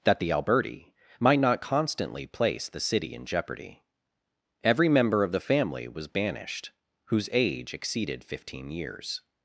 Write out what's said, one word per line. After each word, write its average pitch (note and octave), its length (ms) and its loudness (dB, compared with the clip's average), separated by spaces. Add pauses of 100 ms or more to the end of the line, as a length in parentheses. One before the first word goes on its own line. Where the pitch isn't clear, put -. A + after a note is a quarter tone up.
That G2+ 160 4
the E2+ 120 0
Alberti D#2 640 0 (260)
might C#3 200 6
not B2+ 220 4
constantly C3+ 640 -2
place - 440 -2
the D#2+ 100 -10
city A2 360 -2
in A#2+ 120 -14
jeopardy, - 580 -6 (800)
every B2 260 4
member A#2 360 6
of F2 80 0
the F#2 80 2
family D#2 480 -2
was D2+ 200 -10
banished - 640 -6 (340)
whose G#2+ 260 0
age B2 400 0
exceeded C#2+ 520 -6
fifteen - 460 -10
years. - 520 -8 (240)